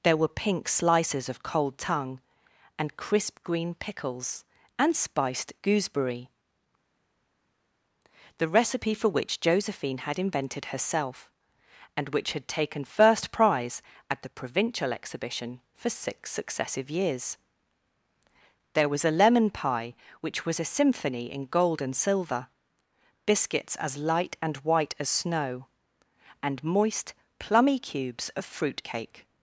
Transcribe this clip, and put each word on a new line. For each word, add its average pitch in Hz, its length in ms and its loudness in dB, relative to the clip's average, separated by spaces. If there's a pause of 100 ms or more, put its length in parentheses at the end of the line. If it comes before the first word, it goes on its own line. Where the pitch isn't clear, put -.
There 160 140 6
were 156 240 0
pink 190 260 -2
slices 165 600 2
of - 140 -10
cold 143 340 -2
tongue, 135 440 -4 (580)
and 156 180 -4
crisp - 460 -2
green 170 320 -4
pickles - 680 -8 (360)
and 311 160 2
spiced - 680 -2
gooseberry, 135 680 0 (2000)
the 165 100 0
recipe 220 460 2
for 214 160 2
which - 320 -2
Josephine 165 580 0
had 147 180 -6
invented 143 480 -4
herself, 135 640 -4 (680)
and 139 120 -2
which - 220 0
had - 160 -6
taken 147 380 -2
first 220 440 6
prize 143 520 2 (280)
at - 120 -4
the - 80 -12
Provincial 143 640 -2
Exhibition 123 680 -8 (140)
for - 160 -4
six - 420 -6
successive - 580 -6
years; 156 460 -2 (1400)
there 151 160 4
was 147 160 0
a 160 80 4
lemon 220 380 6
pie 120 440 -2 (280)
which - 240 -6
was 165 160 -2
a 156 100 -4
symphony 139 580 2
in 139 160 -6
gold 175 360 2
and 131 120 -2
silver, 170 540 0 (800)
biscuits - 500 0
as 139 220 -6
light 160 440 0
and 156 180 -2
white 156 380 0
as 143 120 -4
snow, 135 580 -2 (760)
and 139 200 -2
moist, 202 520 0 (240)
plummy 254 400 4
cubes 131 560 -6
of - 100 -6
fruit - 380 -4
cake. - 420 -10 (180)